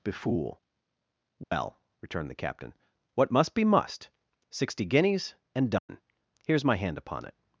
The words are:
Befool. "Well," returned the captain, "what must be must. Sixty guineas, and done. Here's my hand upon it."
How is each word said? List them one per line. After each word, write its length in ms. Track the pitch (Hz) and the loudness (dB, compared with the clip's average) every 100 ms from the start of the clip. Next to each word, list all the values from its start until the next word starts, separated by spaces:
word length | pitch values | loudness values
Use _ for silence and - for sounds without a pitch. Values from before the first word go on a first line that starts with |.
Befool. 580 | 107 - 120 90 65 - _ _ _ _ _ _ _ _ | -4 -4 -2 0 -2 -8 _ _ _ _ _ _ _ _
"Well," 380 | - 80 53 _ _ _ | -6 -4 -4 _ _ _
returned 300 | - 87 71 | -8 -6 -6
the 40 | |
captain, 380 | 64 71 - 62 - _ _ _ | -6 -6 -6 -14 -16 _ _ _
"what 160 | - 135 | 0 4
must 240 | 123 160 | 4 2
be 100 | - | 2
must. 460 | 220 202 - - - _ _ _ _ | 4 4 2 -12 -18 _ _ _ _
Sixty 360 | - 131 - | -4 -4 -2
guineas, 500 | 92 139 190 190 - - _ | 2 4 4 0 -6 -16 _
and 160 | 131 165 | -2 0
done. 300 | 98 - - _ _ _ _ - | 0 -4 -20 _ _ _ _ -2
Here's 180 | 156 | 0
my 120 | 135 101 | 2 0
hand 200 | 92 71 | -2 -6
upon 280 | - 67 | -8 -10
it." 100 | - _ _ _ | -10 _ _ _